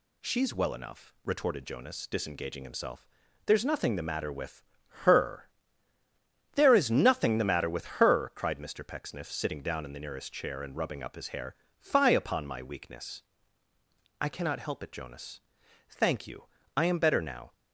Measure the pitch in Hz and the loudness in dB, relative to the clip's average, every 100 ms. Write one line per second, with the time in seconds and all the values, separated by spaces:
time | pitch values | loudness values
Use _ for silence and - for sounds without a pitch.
0 | _ _ - 233 262 95 85 62 58 53 | _ _ -4 0 0 2 0 0 -10 -12
1 | - _ - 90 90 71 67 64 67 - | -20 _ -4 0 0 -2 -6 -10 -8 -10
2 | - 95 80 71 67 69 67 - 67 60 | -4 -4 -4 -6 -8 -8 -10 -8 -8 -8
3 | _ _ _ _ - 208 240 302 143 95 | _ _ _ _ 2 4 4 0 0 0
4 | 80 80 76 69 65 - _ _ _ - | -2 -2 -4 -6 -8 -12 _ _ _ 2
5 | - 147 64 50 - _ _ _ _ _ | 6 6 6 -8 -18 _ _ _ _ _
6 | _ _ _ _ _ - 285 226 113 117 | _ _ _ _ _ 4 8 8 6 6
7 | 220 247 123 110 101 87 85 85 - - | 6 4 2 2 2 2 2 -2 -6 4
8 | 226 90 69 - 82 71 71 - - 73 | 6 6 0 -4 -4 -4 -8 -10 -10 -10
9 | - 73 73 - - 76 69 80 71 71 | -10 -12 -10 -4 -4 -2 -4 -4 -6 -8
10 | 73 67 - - 76 69 71 69 78 73 | -8 -8 -10 -8 -8 -6 -8 -6 -6 -4
11 | 64 - - 69 64 - _ _ - 277 | -8 -10 -10 -8 -10 -12 _ _ -2 2
12 | 277 120 - 85 71 64 65 71 - 58 | 4 2 2 -4 -4 -8 -8 -12 -12 -14
13 | - - _ _ _ _ _ _ _ _ | -12 -14 _ _ _ _ _ _ _ _
14 | _ _ 147 - 170 127 151 135 85 - | _ _ -6 -2 -4 -4 -6 -8 -10 -12
15 | 62 62 - - _ _ _ _ _ - | -12 -12 -16 -16 _ _ _ _ _ 0
16 | 196 127 - - - _ _ - 170 175 | 0 0 -6 -14 -16 _ _ 0 0 4
17 | 160 120 78 60 57 _ _ | 4 2 -2 -8 -14 _ _